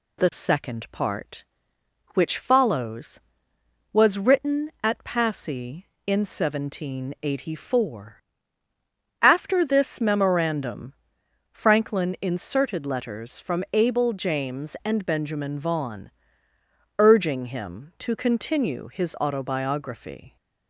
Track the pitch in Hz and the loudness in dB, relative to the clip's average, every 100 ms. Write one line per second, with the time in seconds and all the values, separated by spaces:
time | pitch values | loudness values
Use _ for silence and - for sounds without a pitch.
0 | _ - 180 - - 147 - 113 - - | _ 0 0 0 0 0 -2 -10 -10 -4
1 | 123 101 - - _ _ _ _ _ _ | -2 -2 -8 -20 _ _ _ _ _ _
2 | _ - 170 - - 262 247 143 117 113 | _ 0 2 0 2 4 4 0 -2 -8
3 | - - _ _ _ _ _ _ _ 214 | -10 -14 _ _ _ _ _ _ _ 4
4 | 220 196 196 269 285 294 302 _ 220 233 | 4 4 4 4 2 -2 -4 _ -4 -4
5 | - 240 233 - - 131 123 156 _ _ | -4 0 0 -2 -6 -6 -6 -10 _ _
6 | - 202 208 - 156 143 143 - 143 131 | -2 0 -2 -2 -2 -2 -6 -6 -6 -6
7 | 131 - 147 139 - 156 - 247 190 110 | -6 -6 -4 -4 -6 -10 0 0 0 -6
8 | 104 - _ _ _ _ _ _ _ _ | -16 -20 _ _ _ _ _ _ _ _
9 | _ _ 233 339 - 370 294 277 269 - | _ _ 6 6 2 0 4 2 2 0
10 | 220 208 190 175 165 151 131 104 131 _ | 0 2 2 2 2 -2 -4 -8 -12 _
11 | _ _ _ _ _ - 226 214 214 196 | _ _ _ _ _ 0 4 4 2 -2
12 | 180 185 190 175 - 269 269 175 143 131 | -2 -2 -2 -2 -2 0 0 -2 -4 -4
13 | 120 107 120 - - 175 - 220 233 233 | -4 -10 -8 -10 -4 -4 0 2 2 2
14 | 240 202 190 151 131 131 151 - 214 220 | -2 -2 -2 -2 -4 -6 -8 -8 -4 -2
15 | 180 156 151 151 143 143 156 165 131 104 | 0 -2 -2 -4 -4 -4 -2 -2 -4 -8
16 | - _ _ _ _ _ _ _ _ - | -14 _ _ _ _ _ _ _ _ 4
17 | 214 226 175 131 120 123 98 92 151 _ | 8 8 6 -4 -4 -6 -8 -10 -16 _
18 | - 233 247 233 - 311 214 120 - - | -6 -2 0 0 0 0 0 -4 -10 -4
19 | 175 - 143 139 131 131 135 147 139 117 | -4 -2 -2 -2 -4 -4 -2 -4 -6 -12
20 | - 69 - _ _ _ | -12 -14 -16 _ _ _